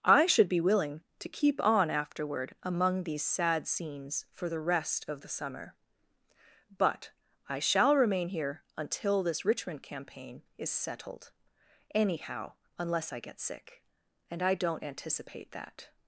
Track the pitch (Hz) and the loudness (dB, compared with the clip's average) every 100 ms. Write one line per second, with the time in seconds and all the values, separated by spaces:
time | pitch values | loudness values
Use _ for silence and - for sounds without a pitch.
0 | - 220 339 - 180 175 170 214 147 156 | 8 8 8 6 6 4 4 2 0 -6
1 | _ _ - - 294 277 - 220 160 151 | _ _ -14 2 2 4 4 4 4 0
2 | 147 - 151 143 127 - 185 175 185 185 | -2 -6 -4 -4 -6 -6 -4 2 2 2
3 | 156 151 - - 170 165 - - 165 143 | -2 -4 -2 0 0 0 -2 -6 -6 -8
4 | 139 - - - 175 160 160 175 156 - | -8 -8 -10 -8 -6 -2 0 0 0 -6
5 | - 143 - - 143 131 170 _ _ _ | -6 -10 -10 -8 -8 -8 -12 _ _ _
6 | _ _ _ _ - _ _ 196 170 - | _ _ _ _ -20 _ _ 2 2 2
7 | - _ _ _ - 139 - - 247 294 | -16 _ _ _ -6 -2 2 4 6 6
8 | 226 185 175 185 139 143 _ - 147 - | 4 2 -2 -2 -4 -6 _ -8 -6 -2
9 | 202 202 175 156 190 233 - 151 - 139 | 0 2 2 0 0 0 -2 -10 -10 -12
10 | 139 135 127 127 _ - 160 - - 120 | -10 -14 -14 -14 _ -10 -8 -6 -6 -8
11 | - - - _ _ _ _ _ _ 214 | -10 -12 -16 _ _ _ _ _ _ 2
12 | 208 160 - 123 - _ _ - 170 170 | 2 0 -6 -8 -8 _ _ -6 -2 -2
13 | - 120 - - - - - - _ _ | -2 -10 -12 -10 -10 -10 -12 -20 _ _
14 | _ _ _ 170 185 190 175 156 151 - | _ _ _ -2 0 0 0 -2 -6 -8
15 | 160 - - - - - - - - _ | -8 -8 -8 -12 -12 -12 -12 -16 -20 _